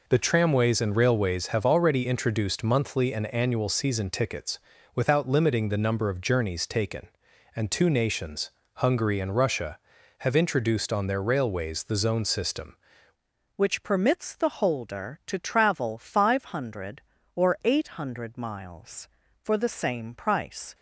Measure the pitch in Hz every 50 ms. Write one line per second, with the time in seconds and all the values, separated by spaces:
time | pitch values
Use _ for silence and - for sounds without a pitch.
0 | _ _ 135 120 - - - 170 170 165 147 127 120 120 117 - 117 104 101 113
1 | 120 127 120 104 101 92 92 92 87 - - 110 98 123 147 175 170 165 143 131
2 | 123 123 127 123 - 123 110 110 104 95 - - - 110 120 139 143 - - 135
3 | 127 127 123 110 107 - - 117 123 127 120 113 107 98 - - - 135 123 110
4 | 101 92 - - 117 - - 73 - - - - _ _ - _ _ _ _ 123
5 | 120 - 147 147 139 131 131 147 165 156 120 113 110 104 104 104 107 110 113 107
6 | 110 101 92 90 90 - 123 127 117 98 87 82 - - - 117 104 - - 67
7 | - - _ _ _ _ _ _ _ _ _ 117 110 101 - - 175 175 147 120
8 | 117 110 - - 90 78 73 - - - _ _ _ _ _ - - 127 127 113
9 | 113 107 101 98 95 95 98 120 131 123 - - 87 78 73 - _ _ _ _
10 | _ _ _ _ - 131 123 156 175 170 - 135 110 120 113 107 - - 113 104
11 | 98 95 98 98 98 110 127 139 135 113 95 87 80 80 80 - - - 113 98
12 | 104 113 113 117 107 - - 107 90 - - 82 80 80 - _ _ _ _ _
13 | _ _ _ _ _ _ _ _ _ _ _ - 196 190 - - _ - 208 185
14 | 190 247 277 _ - - - _ 339 302 - - 214 180 156 131 117 - 101 98
15 | 95 110 147 - _ - - 180 - - - 226 220 208 180 - 127 113 110 113
16 | - - - 208 202 214 247 269 - - - 156 127 113 104 104 95 98 127 -
17 | _ _ _ _ _ _ _ 175 180 180 175 - - 233 269 302 302 - - -
18 | 147 131 120 123 117 117 120 123 120 113 104 98 95 90 87 82 - - - -
19 | - _ _ _ _ _ _ _ _ - 214 208 226 233 - - - 135 123 120
20 | 113 113 117 - - 214 208 156 90 - - - - - - _